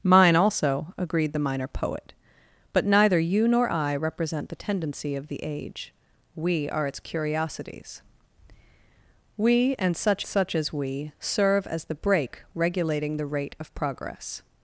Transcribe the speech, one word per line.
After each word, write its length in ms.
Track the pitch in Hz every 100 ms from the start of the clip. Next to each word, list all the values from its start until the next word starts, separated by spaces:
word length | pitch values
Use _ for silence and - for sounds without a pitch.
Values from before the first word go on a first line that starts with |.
"Mine 320 | 180 185 180
also," 580 | 165 202 - 147 139 156 -
agreed 340 | 175 165 156
the 140 | 156
Minor 220 | 143 135 131
Poet. 460 | - - - - - _ _ _ _ _
"But 120 | 185
neither 340 | 196 202 208 175
you 280 | 165 202 226
nor 220 | 240 247
I 260 | 170 147
represent 540 | 143 160 - 160 156 -
the 60 |
tendency 600 | - - 196 156 - 147
of 120 | 139 147
the 120 | 147
age. 500 | 156 147 - - - _ _ _ _
We 320 | - 170 170 143
are 180 | - 147
its 140 | -
curiosities. 1000 | - 165 151 156 160 - - - - - - _ _ _ - - _ _ _ _ _ _ _ -
We, 400 | 226 240 254 269
and 180 | 185 170
such 280 | 214 196
such 300 | - 202 185
as 200 | 160 151
we, 400 | 147 135 139 151 _
serve 460 | - - 196 202 190
as 200 | 165 -
the 100 | 156
brake 460 | 202 190 131 - -
regulating 640 | 165 170 180 165 151 147 151
the 80 | 147
rate 300 | 147 143 -
of 160 | 156
progress. 680 | - 143 131 - - - - _ _